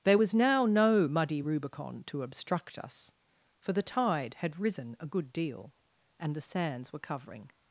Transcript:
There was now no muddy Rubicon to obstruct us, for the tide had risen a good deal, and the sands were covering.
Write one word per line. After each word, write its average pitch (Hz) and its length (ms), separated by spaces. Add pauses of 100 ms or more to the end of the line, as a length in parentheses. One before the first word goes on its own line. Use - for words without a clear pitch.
There 202 140
was 208 180
now 254 320
no 214 420
muddy 151 360
Rubicon 143 640
to 139 160
obstruct - 540
us, - 360 (460)
for - 140
the 190 100
tide 165 520
had 165 240
risen 147 420
a 160 60
good 147 260
deal, 143 400 (460)
and 151 180
the 151 40
sands 147 520
were 151 60
covering. 127 520 (200)